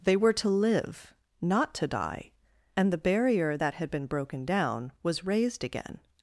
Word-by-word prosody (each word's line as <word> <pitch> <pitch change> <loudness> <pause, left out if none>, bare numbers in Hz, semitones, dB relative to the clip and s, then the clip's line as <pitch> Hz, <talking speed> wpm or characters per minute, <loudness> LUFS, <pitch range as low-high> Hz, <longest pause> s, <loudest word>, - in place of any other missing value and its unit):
They 190 0 +5
were 225 +3 +6
to 220 -1 +1
live, 200 +1 +1 0.3
not 195 - +2
to - - -1
die, - - -5 0.4
and 190 0 +4
the 175 - +1
barrier 185 -4 +2
that 150 -1 -1
had 165 -3 -6
been 145 -3 -4
broken 140 -1 -5
down 130 - -1
was 170 0 -1
raised 225 - 0
again. 125 - -8
185 Hz, 175 wpm, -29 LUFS, 150-205 Hz, 0.4 s, were